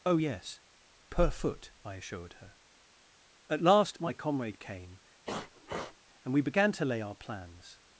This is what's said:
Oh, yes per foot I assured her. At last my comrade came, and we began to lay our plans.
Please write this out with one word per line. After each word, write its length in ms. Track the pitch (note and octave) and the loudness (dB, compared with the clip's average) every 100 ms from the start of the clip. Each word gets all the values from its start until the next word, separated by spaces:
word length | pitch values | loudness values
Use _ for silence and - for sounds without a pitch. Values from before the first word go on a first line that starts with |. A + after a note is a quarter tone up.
Oh, 120 | F3+ E3+ | 4 2
yes 460 | D#3 G2 - - - _ _ - - | 2 -4 -10 -16 -20 _ _ -20 -4
per 200 | - E3+ | 4 4
foot 420 | - D3 - - - | 4 -2 -4 -14 -16
I 120 | G#2 F#2+ | -12 -12
assured 380 | - F#2+ F2 | -10 -10 -12
her. 200 | - G2 - _ _ _ _ - - - _ - | -18 -20 -20 _ _ _ _ -20 -20 -20 _ -6
At 100 | D#3 | 2
last 400 | E3+ G#3 G3 - | 6 8 6 -2
my 140 | E3 | -6
comrade 460 | B2 D3+ C#3+ A2+ G2+ | -4 -2 -2 -2 -8
came, 400 | - F#2+ F2+ F#2 - - - - - - - - - - - - | -12 -12 -14 -20 -20 -14 -8 -8 -10 -20 -10 -8 -8 -14 -20 -14
and 80 | C3 | 0
we 80 | C#3 | 2
began 320 | C#3+ F#3+ G#3 | 2 2 2
to 120 | G3+ | 2
lay 160 | C#3+ A2+ | -2 -2
our 140 | G#2 | -6
plans. 640 | G#2 - G2+ F2 F2 - - - | -10 -10 -10 -12 -16 -20 -20 -20